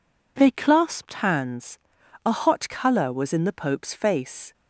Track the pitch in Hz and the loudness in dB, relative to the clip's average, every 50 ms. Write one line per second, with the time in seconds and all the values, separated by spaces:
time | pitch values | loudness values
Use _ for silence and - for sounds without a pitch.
0 | _ _ _ _ _ _ _ - 277 269 - - - - 294 320 339 - - - | _ _ _ _ _ _ _ 4 4 4 4 2 2 4 4 4 4 0 -4 -14
1 | - - - - - 196 170 143 131 123 123 120 - - - _ _ _ _ _ | -14 -14 -8 -4 -2 0 0 0 -2 -4 -6 -8 -10 -14 -20 _ _ _ _ _
2 | _ _ - - _ 220 220 - - 330 - - - - - - - 262 254 214 | _ _ -20 -6 _ -4 -4 2 2 2 2 0 -4 -12 -10 -2 0 2 2 2
3 | 151 127 123 131 139 - - 165 165 196 - - - 147 139 139 - - - - | 0 0 -2 -4 -4 -2 0 0 0 -2 -4 -4 -2 -2 -2 -2 -4 -14 -10 -2
4 | - 214 190 139 127 - - - - - _ _ _ | 0 0 0 0 -4 -8 -14 -18 -20 -20 _ _ _